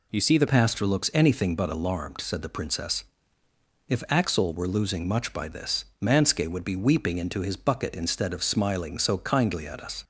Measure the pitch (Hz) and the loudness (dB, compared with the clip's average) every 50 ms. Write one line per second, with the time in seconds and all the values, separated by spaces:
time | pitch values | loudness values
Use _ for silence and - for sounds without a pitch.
0 | _ _ - 104 - - 160 151 143 131 135 123 117 110 - - 107 98 98 95 | _ _ -2 -2 4 4 6 4 6 6 6 4 4 4 2 0 0 0 0 0
1 | - - - 156 156 156 127 - 104 92 82 80 95 78 76 80 87 90 95 82 | -2 0 4 6 6 6 4 4 0 0 0 0 0 -2 -2 -2 -2 -2 -2 -2
2 | 73 - 69 - - - - 80 78 78 - - 85 76 - - - - - - | -4 -8 -10 -10 -6 -6 -6 -6 -6 -8 -6 -8 -4 -4 -4 -6 -4 -4 -6 -6
3 | - _ _ _ _ _ _ _ _ _ _ _ _ _ _ _ _ - 135 120 | -6 _ _ _ _ _ _ _ _ _ _ _ _ _ _ _ _ -2 -2 -2
4 | - - 139 165 185 - - - 95 85 80 87 90 92 92 107 107 92 95 82 | 0 0 0 2 2 2 0 0 0 0 0 -2 -2 0 0 0 0 0 -2 -2
5 | 85 92 104 120 117 - - 80 78 - 65 67 - - - - - - _ _ | -2 0 0 0 -2 -4 -8 -8 -8 -8 -10 -10 -6 -4 -4 -6 -6 -12 _ _
6 | 101 107 131 151 151 147 - - 78 82 85 90 92 104 95 92 101 131 160 156 | 0 2 4 4 4 4 2 0 -2 -2 -2 -4 -4 -2 -4 2 4 4 4 4
7 | - 87 85 87 85 87 - 101 90 98 92 - - - 127 - - - - 92 | 2 -2 -2 -2 -4 -2 -2 -2 -2 -2 -4 0 0 0 0 0 -4 -6 -4 -4
8 | 87 82 - - 104 92 87 87 - - - 110 104 101 98 90 85 76 - - | -4 -4 -2 -2 -2 -2 -2 -4 -4 -2 0 2 2 2 0 -2 -4 -6 -4 -4
9 | - - 101 92 - - - 135 120 104 90 82 76 - - - - - - - | -2 0 -2 -2 -2 0 2 2 2 2 0 -4 -8 -10 -12 -12 -12 -12 -12 -12
10 | - | -12